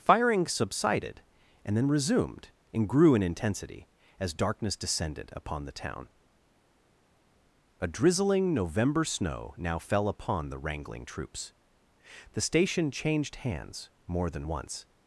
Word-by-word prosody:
Firing 200 -2 +6
subsided 105 - 0 0.4
and 105 +2 -1
then 130 +4 +3
resumed 145 -1 +1 0.2
and 110 -3 0
grew 150 +4 +9
in 110 - +5
intensity, 90 +2 -4 0.3
as 95 -4 -3
darkness - - -1
descended 75 -3 -2
upon 75 -2 -8
the 70 - -11
town. - - -10 1.7
A 90 - -1
drizzling 185 - +4
November 130 - +2
snow - - -3
now 85 -1 -2
fell 100 +5 0
upon 80 -6 -3
the 70 - -9
wrangling 75 -4 -8
troops. - - -9 0.8
The - - -4
station 165 -3 +3
changed 155 0 -1
hands - - -7 0.2
more 90 0 -1
than 75 -2 -8
once. 80 -4 -7
105 Hz, 125 wpm, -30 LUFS, -, 1.7 s, grew